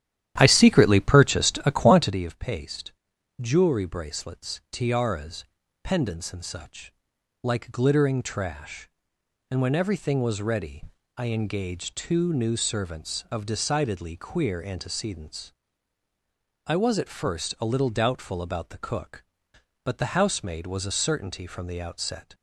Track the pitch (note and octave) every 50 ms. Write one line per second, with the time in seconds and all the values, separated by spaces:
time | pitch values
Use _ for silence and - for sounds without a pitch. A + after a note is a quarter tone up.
0 | _ _ _ _ _ _ _ - C#3 C3 - - - A#3 - - A2 G2 G2+ G2
1 | - - - C#3+ C3+ - - F2 - - - - - D3 - - - B2 F3+ F3
2 | - - G2 F#2+ F2 E2 - _ - - F#2 D#2 C#2 - - - - - _ _
3 | _ _ _ _ _ _ _ - A#2+ A#2 C3 F3 F#3 E3+ C3+ G#2+ F#2 D#2+ - F2
4 | D#2+ D2+ - - - - F2 _ - - - - _ _ - - B2 A#2+ A#2+ A#2+
5 | B2 A#2 F#2+ - D2+ D#2 E2 - - _ _ _ _ _ _ _ _ - F#3+ F3
6 | C3+ G2 E2+ E2 - - - F2+ E2+ - - G2 - - - - - - _ _
7 | _ _ _ _ _ _ _ _ - B2 A#2+ A#2 - - - A#2 B2 C#3 C#3+ D3+
8 | C#3+ C3+ C3+ B2+ A#2 - - G#2+ F#2+ F2 D2+ D2 D2+ - - - - _ _ _
9 | _ _ _ _ _ _ _ _ _ _ B2+ C3 C3 B2+ C#3 E3 F#3 G3+ G3+ -
10 | - D3+ C#3 C3+ B2 A#2 G#2+ G2 G2+ A2+ A2+ G#2+ F2+ C#2+ C#2 - - - _ _
11 | _ _ _ - B2 A#2+ A2+ A2 A2 G2 G#2 G2+ F#2+ F2+ F2+ F2 - - _ -
12 | - - E3+ E3+ F3 F3 E3 B2+ A2+ A2+ A#2 A2+ - - - G#2 G2 E2+ E2 D#2+
13 | D#2 - - - - _ A#2+ A2 G#2 G#2+ A2 - - - D3 D3+ D3+ A#2 G2 E2+
14 | E2+ E2 E2 - - - - F3 D#3 A2 F2+ F2 E2+ G2 F#2+ F2 - - - -
15 | - A2 F#2+ D#2 D2+ D2+ - - - - _ _ _ _ _ _ _ _ _ _
16 | _ _ _ _ _ _ _ _ _ _ _ _ _ - D3+ F3+ A3 B3 A3+ F#3
17 | - - - - - B2+ E2+ D#2+ - - - _ A#2 A2 A#2+ C3 C3+ B2 G#2+ A#2
18 | A2 B2 C3 - - - G2 F2 F2+ F2 F2+ E2+ E2 _ - - - - - F#2
19 | - _ - - _ _ _ _ _ _ _ - _ _ _ _ _ B2+ B2 -
20 | - A#2 - E3+ G3+ G3+ - - - F#2+ E2 E2 F2 F2+ F#2 F#2 F2+ G2 - -
21 | - - D#3 - - G2 - - F2+ F2 - - F2+ F2+ F2 F2 F2 E2+ F2 -
22 | - - F#2+ - - _ - _